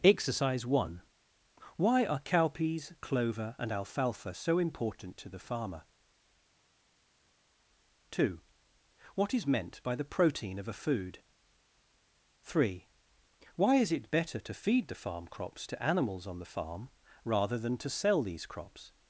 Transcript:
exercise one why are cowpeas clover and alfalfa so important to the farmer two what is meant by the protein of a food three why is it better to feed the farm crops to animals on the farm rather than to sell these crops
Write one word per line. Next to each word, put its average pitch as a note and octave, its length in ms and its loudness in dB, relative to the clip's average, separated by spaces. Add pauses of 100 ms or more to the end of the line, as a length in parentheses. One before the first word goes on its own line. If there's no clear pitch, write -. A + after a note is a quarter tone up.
exercise C3 600 4
one F#2+ 380 0 (720)
why A#3+ 280 4
are - 140 0
cowpeas D#3+ 800 0
clover A2+ 580 0
and A#2 120 -2
alfalfa G#2 640 -2
so E3 240 0
important A#2+ 600 -2
to - 120 -14
the F#2 100 -10
farmer G#2+ 440 -6 (2250)
two G2 280 2 (760)
what G3 180 0
is F#3+ 100 0
meant A#2 380 -2
by B2 140 -2
the C#3 80 -4
protein A2 560 0
of G2 80 -6
a G#2+ 40 -6
food G2 460 -2 (1200)
three G2+ 460 0 (680)
why A#3 200 4
is G#3+ 140 4
it B2+ 220 -2
better D#3+ 280 0
to - 140 -8
feed A#3 320 2
the - 80 -8
farm E2+ 320 -6
crops - 400 -10
to - 160 -8
animals A#2 440 0
on F2+ 120 -6
the F2 60 -8
farm F2 460 -8 (340)
rather A2 320 2
than A#2 220 0
to C#3+ 100 -6
sell G3 320 2
these F2+ 240 -4
crops - 480 -14 (160)